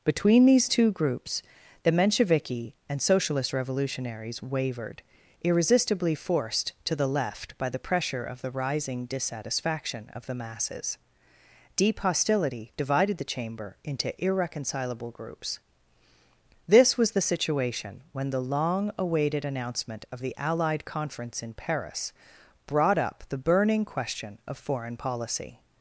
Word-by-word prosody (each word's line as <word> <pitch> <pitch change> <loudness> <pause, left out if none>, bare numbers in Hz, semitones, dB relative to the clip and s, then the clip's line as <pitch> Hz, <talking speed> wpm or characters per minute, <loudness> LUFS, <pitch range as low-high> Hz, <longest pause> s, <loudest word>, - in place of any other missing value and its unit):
Between 210 +10 +7
these 260 -2 +8
two 230 -2 +5
groups 155 -9 -2 0.4
the 165 - +5
Mensheviki 165 - +2
and 140 -1 -4
Socialist 155 -10 +3
Revolutionaries 130 -3 -4
wavered, 130 -4 -4 0.4
irresistibly 175 +1 +4
forced 150 - -1
to 165 - 0
the 145 -3 0
left 135 -7 -4
by 130 -1 -2
the 130 - -5
pressure 160 -9 -1
of 125 +1 -9
the 130 - -4
rising 130 -1 -3
dissatisfaction 130 0 -3
of 125 - -12
the 130 - -5
masses. 115 -2 -4 0.8
Deep 210 +4 +3
hostility 160 - +1
divided 170 +7 +2
the 140 - -5
chamber 115 -7 -7
into 140 -5 -3
irreconcilable 140 -10 -2
groups. - - -8 1.1
This 245 +8 +9
was 230 -3 +4
the 195 - +1
situation 130 - -1
when 135 0 -4
the 130 -1 -1
long 165 +10 0
awaited 150 -5 0
announcement 120 -5 -5
of 125 -1 -11
the 130 -1 -5
Allied 155 0 -1
Conference 130 -7 -6
in 115 -1 -10
Paris 105 - -4 0.5
brought 150 +8 +4
up - - -2
the 140 - -5
burning 205 +9 +3
question 115 - -6
of 145 - -8
foreign 120 -4 -5
policy.... 120 -2 -4
140 Hz, 130 wpm, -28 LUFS, 125-175 Hz, 1.1 s, This